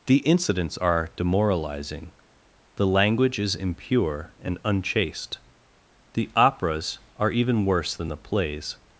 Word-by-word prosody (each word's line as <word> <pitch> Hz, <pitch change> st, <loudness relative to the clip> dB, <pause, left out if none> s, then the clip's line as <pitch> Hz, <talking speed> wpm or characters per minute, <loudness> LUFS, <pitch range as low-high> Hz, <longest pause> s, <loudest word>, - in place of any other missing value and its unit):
The 130 Hz, 0 st, +7 dB
incidents 145 Hz, -, +1 dB
are 85 Hz, -3 st, +1 dB
demoralizing, 90 Hz, -6 st, -1 dB, 0.6 s
the 100 Hz, -, +1 dB
language 110 Hz, +6 st, +4 dB
is 100 Hz, -1 st, 0 dB
impure 90 Hz, -, -2 dB
and 90 Hz, -1 st, -5 dB
unchaste. 100 Hz, -3 st, -1 dB, 0.7 s
The -, -, -2 dB
operas 80 Hz, 0 st, +2 dB, 0.2 s
are -, -, +2 dB
even 120 Hz, -3 st, +1 dB
worse 90 Hz, -4 st, +1 dB
than 80 Hz, -2 st, -6 dB
the 75 Hz, -, -7 dB
plays. 75 Hz, 0 st, -3 dB
95 Hz, 120 wpm, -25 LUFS, 80-105 Hz, 0.7 s, The